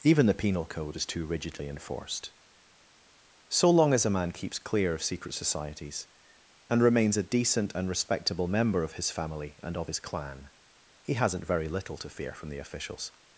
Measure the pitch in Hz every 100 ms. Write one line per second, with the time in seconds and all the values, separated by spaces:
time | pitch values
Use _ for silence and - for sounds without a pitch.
0 | 147 156 113 95 104 92 80 - 76 -
1 | - 87 78 82 80 - 73 71 - -
2 | 71 - - - _ _ _ _ _ _
3 | _ _ _ _ _ - 175 170 151 127
4 | 107 95 87 - - - - 107 92 80
5 | - 87 - - - 80 76 73 73 -
6 | - _ _ _ _ _ - 120 120 120
7 | 110 104 92 123 120 - 101 - 92 90
8 | - 98 - 87 87 104 113 92 80 -
9 | - - 80 78 73 - 82 87 82 78
10 | - 87 71 67 69 _ _ _ _ _
11 | - 123 113 87 - 87 80 90 - 76
12 | 76 - 67 - 78 71 69 76 - -
13 | - _ _